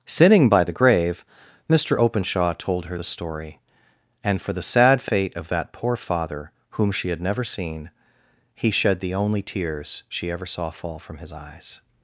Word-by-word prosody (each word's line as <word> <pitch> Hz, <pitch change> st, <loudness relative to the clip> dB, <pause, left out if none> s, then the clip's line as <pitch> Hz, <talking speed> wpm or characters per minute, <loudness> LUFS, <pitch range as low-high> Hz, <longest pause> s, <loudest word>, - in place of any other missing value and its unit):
Sitting 175 Hz, -, +7 dB
by 100 Hz, -4 st, +6 dB
the -, -, -6 dB
grave, 85 Hz, -10 st, +3 dB, 0.4 s
Mister 155 Hz, -6 st, +3 dB
Openshaw 95 Hz, -6 st, +1 dB
told 90 Hz, 0 st, -4 dB
her 90 Hz, +1 st, -8 dB
the 85 Hz, 0 st, -7 dB
story; 80 Hz, -2 st, -7 dB, 0.6 s
and 100 Hz, -2 st, 0 dB
for -, -, -5 dB
the -, -, -7 dB
sad 125 Hz, +2 st, +5 dB
fate 95 Hz, -6 st, -2 dB
of -, -, -8 dB
that -, -, -4 dB
poor 120 Hz, +1 st, -2 dB
father 80 Hz, -8 st, -6 dB, 0.2 s
whom 105 Hz, -2 st, 0 dB
she 95 Hz, -1 st, -2 dB
had 85 Hz, -1 st, -4 dB
never 100 Hz, +7 st, -2 dB
seen, 80 Hz, -6 st, -3 dB, 0.6 s
he 115 Hz, -, 0 dB
shed 95 Hz, -2 st, +2 dB
the 95 Hz, -1 st, -5 dB
only 105 Hz, +1 st, -1 dB
tears 80 Hz, -7 st, -5 dB
she 85 Hz, 0 st, -5 dB
ever 90 Hz, +1 st, -8 dB
saw 85 Hz, -3 st, -3 dB
fall 80 Hz, -1 st, -11 dB
from -, -, -16 dB
his -, -, -14 dB
eyes. -, -, -12 dB
90 Hz, 180 wpm, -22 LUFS, 85-110 Hz, 0.6 s, Sitting